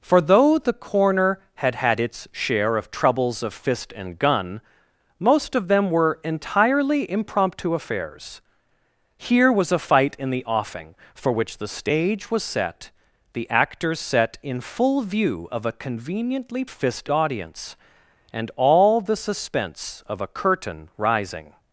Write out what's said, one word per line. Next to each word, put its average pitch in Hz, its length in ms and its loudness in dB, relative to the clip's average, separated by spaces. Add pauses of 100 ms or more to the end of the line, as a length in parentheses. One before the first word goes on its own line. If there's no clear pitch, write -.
For 180 180 4
though 226 380 6
The 247 160 -2
Corner 190 640 0 (160)
had 127 200 0
had 120 240 0
its - 320 -4
share 110 440 0
of - 160 -6
troubles 123 520 0
of 107 100 -6
fist - 420 -4
and 92 220 -10
gun, 107 440 0 (580)
most 262 340 2
of 208 140 -2
them 196 240 2
were 160 320 0
entirely 262 840 0
impromptu 190 680 -2
affairs. 87 680 -8 (760)
Here 254 360 4
was 202 200 2
a 175 80 2
fight 139 380 4
in 135 140 -4
the 127 140 -4
offing 104 500 -4 (180)
for - 180 0
which 113 280 -2
the 104 80 -6
stage 170 640 -2
was 226 120 -2
set, - 460 -6 (440)
the 120 160 -6
actors 147 500 0
set - 420 0
in 127 180 -6
full 262 440 -2
view 175 480 -2
of 110 140 -6
a 113 60 0
conveniently 233 1000 -6
fist - 420 -4
audience, 139 640 -2 (580)
and 113 240 -6
all 185 440 6
the 202 160 -2
suspense - 880 -6
of 101 140 -6
a 98 80 -4
curtain 92 680 -2
rising. 95 580 -2 (180)